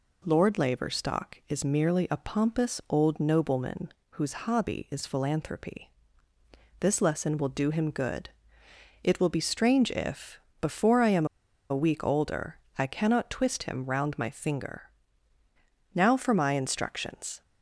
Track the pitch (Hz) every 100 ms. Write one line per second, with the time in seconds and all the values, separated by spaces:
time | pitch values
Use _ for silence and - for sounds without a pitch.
0 | _ _ 180 156 202 208 131 123 - -
1 | 139 - - - _ 147 143 147 160 180
2 | 180 151 - 208 226 240 247 - _ 151
3 | 156 156 151 160 156 131 127 - - _
4 | _ - 147 - - 233 - - - 139
5 | - 135 139 156 - - - - - _
6 | _ _ _ _ _ - _ - 185 208
7 | 175 151 156 151 139 135 143 160 156 147
8 | 127 69 - _ _ _ - - - _
9 | - 185 180 165 - - 226 269 240 -
10 | - - - - _ _ - - 214 240
11 | 226 185 156 _ _ _ _ 139 165 151
12 | - 147 147 - - - _ - 135 -
13 | 214 240 - - 254 - - 127 131 131
14 | 147 143 113 - 156 143 - - - _
15 | _ _ _ _ _ _ _ _ _ 175
16 | 202 262 - 202 139 139 135 - - -
17 | - - - - _ _